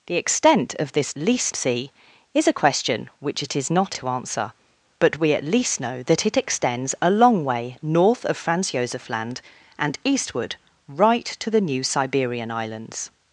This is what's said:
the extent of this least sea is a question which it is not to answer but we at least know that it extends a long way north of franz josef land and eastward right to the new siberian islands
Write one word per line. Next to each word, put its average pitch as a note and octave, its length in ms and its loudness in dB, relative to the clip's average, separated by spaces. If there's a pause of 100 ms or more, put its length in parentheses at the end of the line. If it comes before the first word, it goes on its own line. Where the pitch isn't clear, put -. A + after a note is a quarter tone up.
the F3 100 -2
extent A#3 600 4
of D3+ 140 -4
this D3 240 0
least A3 380 0
sea B2+ 380 -2 (400)
is D#4 160 2
a - 120 0
question C3 580 0
which - 240 -6
it - 120 -8
is C#3+ 160 -2
not F#3 240 0
to - 160 -8
answer A#2+ 460 -4 (480)
but D3+ 180 4
we D#3 140 2
at - 100 -2
least A3+ 380 0
know B2+ 240 -6
that D#3+ 200 2
it G#3+ 120 0
extends C3 680 -2
a F3 80 4
long G#3+ 320 6
way B2 400 -4
north E3+ 420 2
of D#3 120 -2
franz E3+ 340 -2
josef B2 400 -4
land A#2 300 -6 (360)
and D3 280 -2
eastward C3+ 500 -2 (320)
right G#3 380 2
to - 260 -8
the A3 100 4
new C3+ 220 0
siberian B2+ 720 -2
islands A2 580 -8 (220)